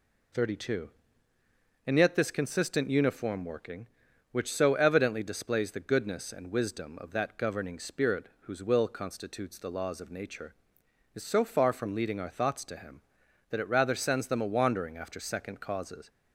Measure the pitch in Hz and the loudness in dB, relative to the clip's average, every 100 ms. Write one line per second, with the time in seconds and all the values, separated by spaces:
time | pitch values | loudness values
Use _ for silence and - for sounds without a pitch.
0 | _ _ _ - 117 101 - 101 76 _ | _ _ _ 0 0 0 -2 -4 -4 _
1 | _ _ _ _ _ _ _ _ - 139 | _ _ _ _ _ _ _ _ 2 6
2 | 175 175 151 - 139 - 170 151 135 139 | 6 6 2 0 0 0 0 0 2 4
3 | 139 - 117 101 85 78 - 87 113 _ | 4 2 -4 -2 -6 -8 -10 -12 -14 _
4 | _ _ _ 123 - - 143 139 151 156 | _ _ _ -4 -2 4 4 6 6 6
5 | 127 110 104 101 - 117 104 - - 135 | 4 0 -6 -8 -2 0 0 -4 2 2
6 | 104 85 - 98 90 113 110 - 78 82 | 2 -6 -8 -12 -2 0 0 -4 -12 -12
7 | 87 107 104 - 113 101 92 85 - - | -6 -4 -4 -2 -2 -2 -6 -8 -12 0
8 | 135 90 - _ - 90 98 120 110 - | 0 0 -4 _ -12 -8 4 4 4 -2
9 | 95 - 95 - 95 - 95 90 92 90 | -8 -8 -12 -10 -10 -8 -8 -4 -4 -6
10 | 87 90 101 - 78 _ _ _ _ _ | -10 -8 -10 -10 -14 _ _ _ _ _
11 | _ - - 208 226 - 127 120 107 104 | _ -14 0 2 4 4 4 4 -4 -2
12 | 113 101 87 - 127 139 - 87 82 69 | -2 -2 -6 0 0 0 -12 -12 -14 -18
13 | _ _ _ _ _ 110 107 123 131 120 | _ _ _ _ _ -4 2 4 4 0
14 | - 131 120 120 107 113 127 101 82 82 | 0 0 0 -2 0 4 4 2 -4 -8
15 | 85 - - 101 - 98 - 98 87 90 | -12 -10 -6 -6 -6 -10 -6 -6 -6 -12
16 | - _ _ | -16 _ _